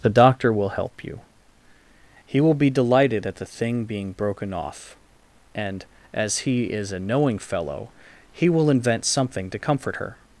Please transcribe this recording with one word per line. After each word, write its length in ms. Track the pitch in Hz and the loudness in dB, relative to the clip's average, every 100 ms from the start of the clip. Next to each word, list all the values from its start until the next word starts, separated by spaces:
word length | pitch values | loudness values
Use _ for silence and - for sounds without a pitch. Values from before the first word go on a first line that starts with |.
"The 80 | 113 | 4
Doctor 420 | 113 127 127 123 | 8 8 6 0
will 180 | 107 98 | 0 -2
help 340 | - - - | -4 -8 -8
you. 180 | - - - _ _ _ - - _ _ - - | -14 -14 -18 _ _ _ -20 -20 _ _ -20 -20
He 160 | _ 135 | _ 2
will 140 | 160 | 4
be 140 | 147 143 | 4 2
delighted 580 | 135 120 127 139 110 95 | 4 4 4 4 0 -4
at 80 | |
the 100 | - | -8
thing 380 | 95 - 117 120 | -12 -6 -4 -2
being 300 | 110 104 98 | -4 -6 -8
broken 380 | 92 104 101 101 | -4 -4 -4 -6
off, 400 | 90 73 - - - _ _ _ _ _ | -6 -8 -12 -20 -20 _ _ _ _ _
and, 320 | - 101 95 - - - | -8 -6 -8 -12 -20 -8
as 260 | - 107 - | -4 -2 -2
he 240 | - 123 | -2 -2
is 260 | 110 107 98 | -2 -4 -6
a 80 | 92 | -6
knowing 380 | 95 131 147 104 | -2 0 2 -2
fellow, 540 | - 92 78 71 110 - - - - | -4 -6 -4 -8 -12 -18 -20 -20 -20
he 160 | - 175 | -2 2
will 200 | 165 151 | 4 4
invent 360 | 135 120 113 | 2 2 -2
something 440 | - - 127 - 92 | -2 -2 -2 -4 -8
to 80 | 104 | -6
comfort 380 | - 143 - - | -2 -2 -2 -8
her." 200 | 98 - _ _ | -10 -12 _ _